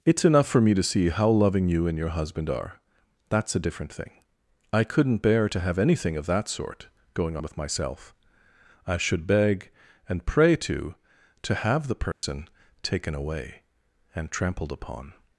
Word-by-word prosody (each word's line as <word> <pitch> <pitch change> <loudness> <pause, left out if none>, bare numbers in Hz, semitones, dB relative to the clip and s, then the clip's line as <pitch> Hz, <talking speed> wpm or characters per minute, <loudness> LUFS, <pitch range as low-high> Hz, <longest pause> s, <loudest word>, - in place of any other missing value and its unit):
It's 165 +2 +4
enough 145 -5 +7
for 130 - +4
me 110 -2 +6
to 95 - +2
see 90 -1 +2
how 105 +5 +2
loving 100 -4 +4
you 85 -1 +1
and 85 -1 -1
your 80 +1 -3
husband 80 -1 -5
are. - - -6 0.5
That's 110 0 0
a - - +2
different - - -6
thing. - - -13 0.5
I 110 +1 +5
couldn't 125 -4 +1
bear 110 -1 +4
to 100 - -3
have 90 -1 -2
anything 120 - +2
of 75 - -6
that - - 0
sort - - -7 0.3
going 80 -3 -3
with 80 - -11
myself. - - -5 0.7
I 90 -2 -1
should 90 -2 -1
beg 105 0 +2 0.4
and 90 -1 -6
pray 160 +2 +6
to - - -5 0.5
to - - -1
have 150 +1 0
the 110 - -2
person 70 +3 -7 0.3
taken 80 - -3
away 75 +1 -8 0.5
and 80 -1 -7
trampled 90 -5 -4
upon. 70 - -12
95 Hz, 170 wpm, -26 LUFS, 80-110 Hz, 0.7 s, enough